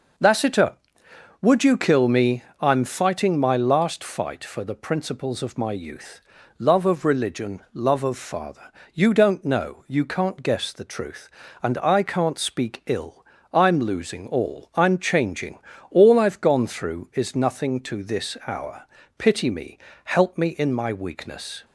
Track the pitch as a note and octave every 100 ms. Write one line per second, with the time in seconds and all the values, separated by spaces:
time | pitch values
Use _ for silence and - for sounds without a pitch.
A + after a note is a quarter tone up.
0 | _ _ F#3+ G#3+ C4+ - D3 - _ _
1 | _ - - _ G3 B3+ C4+ B3+ - C#3+
2 | B2 B2 B2 B2 - _ D3 C3 B2 -
3 | F#3 F3+ G3+ D#3+ C3 B2+ B2 C#3+ E3 -
4 | - - D#2 - - - G2+ G#2+ - D#3+
5 | - C3 C3 A#2+ B2 - A2 G#2 E2 C#2+
6 | - - _ - - _ B2 F#3 F#3 E3
7 | D#3 C3+ A2 F2 G#2+ F#2+ _ - B2 C#3
8 | C3+ B2 - E2 D2+ - - - - -
9 | G#3+ G#3+ G#3+ F3+ C#3+ B2+ D2+ - _ C#3
10 | C#3+ - F#3 F#3 C3+ A2+ - - - -
11 | D2 - - - - - A#2+ B2+ D3 G3
12 | G3 F3+ E3 C#3+ - - A#2 - - A2
13 | D#2 _ _ _ _ D3+ F#3 E3 A2 F#2
14 | E2+ F2+ F2+ C3 E2+ C#2+ - - F#3 F#3
15 | - E3+ G#2+ F2 D2 - - - - E3+
16 | G#3+ A#3 G#3 - E3 C#3 A2 - E2+ E2+
17 | - - B2 C3 C3 - C#3 B2+ B2+ G#2+
18 | G2 G#2 - - - D#2+ D2 - - _
19 | _ _ A3+ G#3+ C3 F2 C#2 - - -
20 | - - F#3 - E3 D3+ D3 B2 A#2 G2
21 | F#2+ - - C2+ - - _